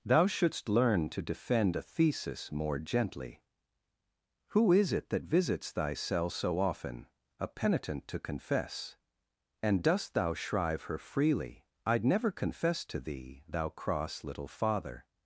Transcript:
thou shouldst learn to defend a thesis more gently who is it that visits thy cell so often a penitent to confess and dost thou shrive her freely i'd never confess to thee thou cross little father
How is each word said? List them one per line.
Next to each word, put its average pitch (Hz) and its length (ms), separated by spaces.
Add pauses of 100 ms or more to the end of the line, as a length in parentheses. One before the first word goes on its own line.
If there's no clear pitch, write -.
thou 143 220
shouldst - 420
learn 107 420
to - 120
defend 92 540
a 80 60
thesis - 680
more 76 280
gently 80 640 (1040)
who 214 240
is 185 200
it 87 180
that 92 120
visits 110 500
thy 76 220
cell 87 380
so 87 260
often 80 500 (320)
a - 80
penitent 147 600
to 85 120
confess - 800 (640)
and 101 220
dost 180 320
thou 87 180
shrive 82 500
her - 140
freely 113 680 (200)
i'd 113 180
never 196 280
confess - 540
to - 140
thee 67 480
thou 80 220
cross - 540
little 71 240
father 78 580 (200)